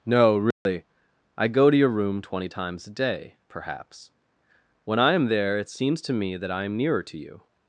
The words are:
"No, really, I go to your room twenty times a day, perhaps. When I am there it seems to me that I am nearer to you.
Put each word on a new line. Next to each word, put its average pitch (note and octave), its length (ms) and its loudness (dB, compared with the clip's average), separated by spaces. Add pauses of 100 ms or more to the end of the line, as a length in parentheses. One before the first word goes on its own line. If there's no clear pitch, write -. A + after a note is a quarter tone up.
"No, A#2 300 6
really, G2+ 480 -2 (540)
I A2 100 0
go C3+ 220 6
to D3 80 6
your C#3 120 6
room G2+ 340 0
twenty F#2 260 -6
times F2+ 380 -8
a G#2 40 -16
day, G#2 440 -6 (160)
perhaps. - 640 -14 (760)
When G#2+ 120 -2
I C3 140 4
am D#3+ 160 2
there G#2 300 0
it G#2 100 -6
seems D3 340 -2
to C3+ 120 -6
me F#2+ 240 -4
that F2+ 120 -8
I F#2 140 -4
am G#2 140 -4
nearer C3 240 -2
to - 160 -14
you. E2 240 -16 (280)